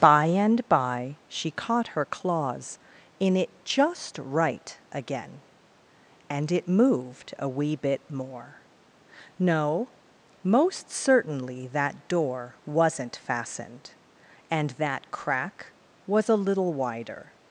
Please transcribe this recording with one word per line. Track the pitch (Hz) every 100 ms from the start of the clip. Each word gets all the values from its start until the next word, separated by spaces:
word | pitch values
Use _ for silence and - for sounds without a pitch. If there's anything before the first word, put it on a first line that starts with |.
By | 156 147
and | 160 185 208 233 -
by | 156 127 123 127 147 _
she | - 165
caught | - - 233 226
her | -
claws | 139 - 185 170 139 135 127 - - - - _
in | 190 185
it | - -
just | - - 302 349 - -
right | 131 147 160 - - - _
again, | 139 123 131 135 139 - _ _ _ _ _ _ _ _
and | 143 147
it | 175 -
moved | 190 262 147 127 123 - -
a | 139
wee | 131 147
bit | 151 139 139 -
more. | 135 131 131 123 - _ _ _ _ _ - - -
No, | 180 160 151 165 254 _ _ _ _ _
most | 185 233 349 - -
certainly | - - 262 - 139 127 127 127
that | 143 143 - _
door | 175 143 127 123 -
wasn't | - 151 165 - 120
fastened, | - - 120 113 - 110 123 - - _ _ - - _
and | 160 151
that | 127 151 135 -
crack | - - 131 160 - - _ _ _ -
was | 208 214
a |
little | 220 196 196 180
wider. | 147 127 117 113 85 - _ _